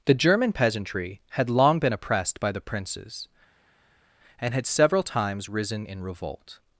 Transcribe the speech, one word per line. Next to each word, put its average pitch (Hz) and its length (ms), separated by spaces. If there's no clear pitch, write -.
The 139 100
German 196 360
peasantry 101 760
had 131 180
long 131 300
been 147 160
oppressed 101 480
by 104 140
the 98 80
princes, - 640
and 120 140
had 127 140
several 160 360
times 101 460
risen 107 380
in 95 160
revolt. 90 640